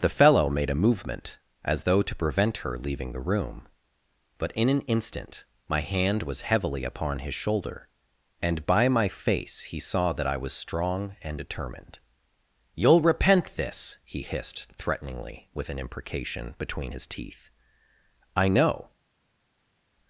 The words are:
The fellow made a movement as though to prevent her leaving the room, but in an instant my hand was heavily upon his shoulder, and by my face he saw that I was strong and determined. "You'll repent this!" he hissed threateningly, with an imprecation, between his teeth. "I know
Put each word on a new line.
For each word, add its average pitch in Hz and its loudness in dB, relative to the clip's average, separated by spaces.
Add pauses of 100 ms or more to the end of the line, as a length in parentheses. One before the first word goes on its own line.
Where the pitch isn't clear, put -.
The 85 2
fellow 123 6
made 71 0
a 71 0
movement 92 -2 (260)
as 78 -2
though 95 4
to - -2
prevent 95 0
her 62 -6
leaving 65 -4
the 62 -6
room, 67 -2 (720)
but 82 -2
in 113 2
an 139 2
instant - -4 (240)
my 76 0
hand 95 0
was 69 -2
heavily 80 0
upon 69 -4
his 69 -6
shoulder, - -4 (540)
and 82 0
by 107 4
my 117 2
face - 0
he - -6
saw 90 2
that 73 -2
I 69 0
was 67 -4
strong 92 -2
and 76 -6
determined. 67 -8 (760)
"You'll 135 8
repent 170 4
this!" - 0
he - -6
hissed - -6
threateningly, 64 -6
with 69 -6
an 67 -6
imprecation, - -6
between 73 -6
his - -6
teeth. - -10 (840)
"I 95 4
know 110 2 (1200)